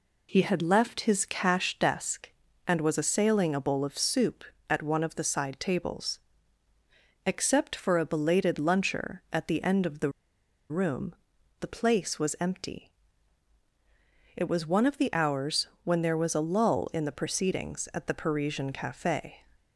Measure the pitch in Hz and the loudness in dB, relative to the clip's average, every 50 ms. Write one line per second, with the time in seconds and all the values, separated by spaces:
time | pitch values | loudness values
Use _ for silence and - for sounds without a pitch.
0 | _ _ _ _ _ - - 190 180 - 202 151 165 160 190 214 240 233 - - | _ _ _ _ _ 2 4 4 4 4 0 0 2 4 4 4 4 2 -4 -2
1 | - 226 208 196 - - - - - 185 180 185 - - - _ - 147 - - | 0 2 2 2 0 -4 -4 0 2 2 2 2 0 -4 0 _ 2 2 2 0
2 | - - - - - - _ _ _ _ _ _ _ - 175 160 151 156 151 - | -6 -8 -8 -8 -10 -20 _ _ _ _ _ _ _ 0 0 2 2 2 2 2
3 | 147 - - - 208 220 220 208 185 160 143 139 135 143 139 139 139 139 - - | 0 0 0 2 4 4 4 4 2 2 0 0 0 0 0 0 0 -2 -2 -4
4 | - - - 262 233 160 - _ - - _ _ _ - 156 - 160 147 156 160 | -4 0 2 2 2 2 0 _ -20 -20 _ _ _ -4 -2 -2 0 -2 0 0
5 | 160 160 - - 151 - - 151 143 139 135 _ - - 180 175 - - - - | 0 -2 -4 -4 -4 -2 -2 -2 -4 -4 -6 _ -2 -2 -2 -2 -2 -4 -8 -6
6 | - - - - _ _ _ _ _ _ _ _ _ _ _ _ _ _ _ _ | -8 -10 -10 -10 _ _ _ _ _ _ _ _ _ _ _ _ _ _ _ _
7 | _ _ _ _ _ 190 185 - - - - 277 311 - - - - 202 180 170 | _ _ _ _ _ -4 -2 -2 0 2 2 2 2 0 -10 -4 0 2 2 2
8 | 160 - 170 156 151 160 175 190 190 180 160 - 147 165 180 196 190 - - - | 2 0 -2 0 2 2 2 4 2 2 0 2 2 2 2 2 2 0 -4 -4
9 | - - - - _ _ - 160 - - 165 - - 180 190 196 180 170 147 151 | -6 -8 -10 -14 _ _ -4 -4 -2 -2 -2 0 2 2 2 2 0 0 -2 -2
10 | - 143 - _ _ _ _ _ _ _ _ _ _ _ 147 180 196 165 131 - | -4 -4 -4 _ _ _ _ _ _ _ _ _ _ _ -2 -2 0 0 -2 -4
11 | - - - _ _ _ _ _ _ _ _ _ - - - - - 233 240 196 | -6 -8 -10 _ _ _ _ _ _ _ _ _ -10 -10 -6 0 2 2 2 2
12 | 156 - - - 151 151 - - 175 180 185 - - - - - - _ _ _ | 0 -4 -4 -2 -2 -2 0 -2 -2 -2 -2 -4 -8 -12 -12 -12 -16 _ _ _
13 | _ _ _ _ _ _ _ _ _ _ _ _ _ _ _ _ _ _ _ _ | _ _ _ _ _ _ _ _ _ _ _ _ _ _ _ _ _ _ _ _
14 | _ _ _ _ _ _ _ - 175 151 165 175 160 147 175 208 240 285 285 - | _ _ _ _ _ _ _ -4 -2 0 0 -2 0 2 2 4 4 2 2 2
15 | 294 - - 165 160 147 143 135 135 151 - - - - _ _ _ 170 175 170 | -2 0 2 2 2 2 2 0 -2 -2 -2 -2 -4 -4 _ _ _ 0 2 2
16 | 165 165 160 160 165 165 - 151 156 160 175 214 233 202 143 98 - - - 165 | 2 2 2 2 0 0 0 0 0 0 2 2 4 4 2 2 0 -2 -2 -2
17 | 151 147 139 - 165 - - - 190 185 - - - 147 135 - - - - 175 | -2 -4 -4 -4 -6 -4 -2 -2 0 0 -2 -2 -6 -8 -8 -10 -10 -8 -8 -8
18 | - - 160 - - 165 151 151 143 147 147 - - 135 139 - - 123 123 - | -6 -6 -6 -2 -2 -2 -2 0 -2 -4 -4 -4 -6 -6 -6 -8 -8 -10 -10 -4
19 | - 180 156 - - - - - _ - - _ _ _ _ | -2 -2 -2 -2 -6 -10 -20 -20 _ -20 -20 _ _ _ _